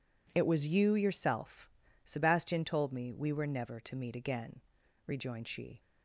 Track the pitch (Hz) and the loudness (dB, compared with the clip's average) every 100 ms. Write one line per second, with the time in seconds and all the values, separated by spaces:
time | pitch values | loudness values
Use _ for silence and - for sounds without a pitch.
0 | _ _ - 175 160 160 147 180 208 214 | _ _ -2 2 4 4 4 4 4 4
1 | 202 - 156 117 - - - - _ _ | 2 2 2 0 -4 -16 -20 -20 _ _
2 | - 151 160 170 - 170 160 156 143 127 | -6 2 4 4 2 -2 0 0 0 -2
3 | 123 - 151 147 147 135 120 113 - 131 | -6 -4 -2 -2 -2 -2 -4 -8 -8 -6
4 | 123 123 131 123 113 - _ _ _ _ | -6 -6 -4 -4 -6 -14 _ _ _ _
5 | - 139 123 117 117 - 120 113 _ _ | -8 -6 -4 -6 -8 -8 -10 -14 _ _